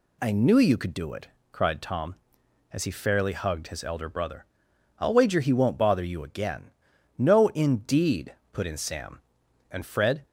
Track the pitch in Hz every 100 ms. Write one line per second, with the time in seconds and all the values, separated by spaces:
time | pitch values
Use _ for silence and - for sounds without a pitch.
0 | _ _ 120 104 127 247 220 110 98 85
1 | 80 57 - _ _ - 87 78 - 87
2 | 78 92 _ _ _ _ _ - 101 -
3 | 107 101 98 95 101 85 82 87 76 82
4 | 80 87 82 67 - _ _ _ _ _
5 | 208 233 254 180 135 127 127 73 107 92
6 | 87 85 71 92 101 64 50 _ _ _
7 | _ - 135 214 220 156 151 120 - 143
8 | 170 92 64 - _ - 85 78 - 76
9 | 55 - _ _ _ _ _ 92 - -
10 | 107 147 -